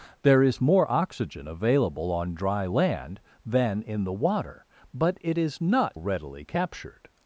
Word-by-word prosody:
There 135 -1 +7
is 130 -2 +2
more 185 +9 +5
oxygen 165 - -2
available 90 - 0
on 85 0 -3
dry 95 +3 -2
land 90 -1 -1 0.3
than 115 -3 +1
in 105 -2 -4
the 95 -1 -4
water, 95 - -2 0.3
but 170 +8 +1
it 165 0 -2
is 160 -1 -2
not 205 - +1
readily 80 -5 -6
captured. - - -6
105 Hz, 150 wpm, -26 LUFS, 90-145 Hz, 0.3 s, There